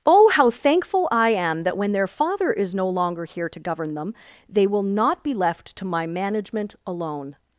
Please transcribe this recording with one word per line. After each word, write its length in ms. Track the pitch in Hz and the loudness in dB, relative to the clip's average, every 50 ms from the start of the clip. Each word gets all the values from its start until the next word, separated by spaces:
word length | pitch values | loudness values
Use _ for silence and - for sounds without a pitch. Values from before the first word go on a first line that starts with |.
| _ | _
Oh, 240 | 302 339 403 427 440 - | 6 8 8 8 8 6
how 160 | 302 269 240 | 6 4 4
thankful 580 | 226 - - 285 302 370 - - - 381 359 - | 2 2 2 2 2 2 0 0 -2 0 0 0
I 180 | - 226 226 226 | 0 2 2 2
am 340 | 226 190 175 165 160 165 165 | 2 0 0 -2 -2 -2 -2
that 140 | 180 - | -2 -2
when 140 | 190 202 208 | -2 -2 -2
their 160 | 202 196 196 | 0 0 -2
father 440 | 185 - - 302 339 392 392 392 302 | -4 -2 -4 -2 -2 0 -2 -2 -2
is 220 | - - 202 180 180 | 0 -2 -2 -4 -2
no 160 | 196 185 185 | -4 -2 -2
longer 360 | 185 180 180 175 175 165 170 | -2 -2 -2 -2 -4 -6 -10
here 240 | - - 180 170 165 | -10 -8 -8 -8 -8
to 100 | - 165 | -8 -10
govern 340 | 156 175 160 156 160 156 151 | -8 -8 -6 -6 -6 -6 -6
them, 200 | 151 156 196 226 - - - - _ _ _ | -6 -8 -8 -10 -12 -20 -20 -20 _ _ _
they 160 | 180 208 196 | 0 2 2
will 180 | 202 202 208 196 | 2 2 0 0
not 400 | 196 202 202 220 269 349 _ _ | 0 0 0 0 0 0 _ _
be 100 | 294 262 | -6 -4
left 420 | 202 180 170 165 - _ - - | 0 -2 -2 -2 -4 _ -18 -14
to 80 | - 185 | -10 -8
my 220 | 185 170 165 165 | -4 -4 -4 -4
management 680 | 165 170 180 196 196 208 214 202 - - 214 208 208 - _ _ | -4 -6 -6 -4 -4 -4 -6 -6 -6 -6 -6 -6 -6 -10 _ _
alone!" 500 | 196 180 175 170 156 151 143 139 139 143 _ _ _ _ | -10 -8 -6 -6 -6 -6 -8 -10 -12 -16 _ _ _ _